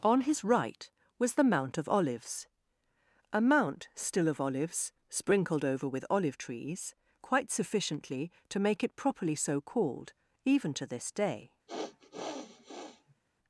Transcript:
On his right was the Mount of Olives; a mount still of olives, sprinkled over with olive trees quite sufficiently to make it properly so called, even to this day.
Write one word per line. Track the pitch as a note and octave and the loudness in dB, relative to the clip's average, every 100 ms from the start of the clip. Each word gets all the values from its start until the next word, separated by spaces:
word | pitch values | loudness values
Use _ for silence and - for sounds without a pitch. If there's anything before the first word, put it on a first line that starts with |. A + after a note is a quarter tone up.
On | G#3 B3+ | 6 4
his | C4 D4+ G3 | 4 0 2
right | A#3 A#2 - - _ _ _ | 2 2 -8 -20 _ _ _
was | A#3+ | 0
the | - | 4
Mount | C4+ D#3+ C3+ - | 6 4 2 -4
of | D3 | 2
Olives; | G3+ D#3 A#2 - - - _ _ _ _ _ _ _ _ | 2 2 -2 -8 -12 -12 _ _ _ _ _ _ _ _
a | G#3+ | 2
mount | A#3 D4 F3 - - - | 4 6 4 -4 -14 -10
still | - G3 D#3+ | -4 2 2
of | D3 | 2
olives, | C#3 C3 D#3+ - - _ _ | -2 0 -4 -4 -8 _ _
sprinkled | - - G3+ F3+ D#3 | -6 2 2 4 0
over | C#3 C3 C#3 | 0 -2 -2
with | C3 - | -6 0
olive | G3 D#3+ - | 0 0 -4
trees | - A#2 C3+ F3+ - _ _ _ | -10 -8 -8 -8 -10 _ _ _
quite | - C4+ - | 0 0 0
sufficiently | - F#3+ G#3 - D3 - C3 E3 _ _ | -4 0 -2 -2 -6 -6 -6 -6 _ _
to | G3+ | 0
make | G3+ G#3+ | 2 2
it | - | -2
properly | - C#4 - E3+ | 0 -2 0 -4
so | D3+ - C#3+ | -2 0 -2
called, | - A#3+ D#3+ - - _ _ _ | -2 -2 0 -2 -14 _ _ _
even | C4 C#4 E3 | 2 2 2
to | C3+ | -4
this | C#3 B2 - | -6 -8 -8
day. | - G3+ A2 A#2+ _ _ - - _ _ - - - G#3 - - - - - _ _ _ _ | -2 -2 -2 -12 _ _ -10 -10 _ _ -10 -10 -10 -14 -20 -18 -14 -14 -18 _ _ _ _